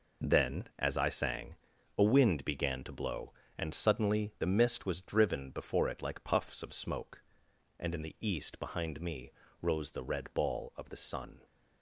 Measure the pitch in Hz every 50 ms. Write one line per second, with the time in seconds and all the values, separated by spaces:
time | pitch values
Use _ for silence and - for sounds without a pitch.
0 | _ _ _ _ 76 73 76 76 67 62 67 85 113 - _ - - 71 69 69
1 | 69 76 - - - 64 60 57 55 58 - - _ _ _ _ _ _ _ -
2 | 101 107 123 139 131 107 82 71 67 76 71 69 71 69 65 65 65 - 69 65
3 | 67 64 60 57 58 - _ - _ _ _ - 82 78 76 - - 110 104 -
4 | 110 101 104 107 104 101 - _ 92 90 95 107 117 120 - - - 101 85 90
5 | - - - 110 107 87 87 69 67 67 69 80 - - - 90 78 65 62 -
6 | 69 69 73 - _ - - 95 - - - - - 69 - - - - 76 62
7 | - _ - - _ - - - _ _ _ _ _ _ _ - - 87 80 78
8 | 78 78 - _ - 107 92 80 - - - - 67 - - 90 82 82 78 78
9 | 85 87 78 65 60 - _ - - - _ _ - 85 80 78 76 71 - 69
10 | 64 67 71 69 69 - _ 80 76 67 62 55 55 - _ - 73 - - -
11 | - - - 69 62 55 53 - - _ _ _ _ _ _ _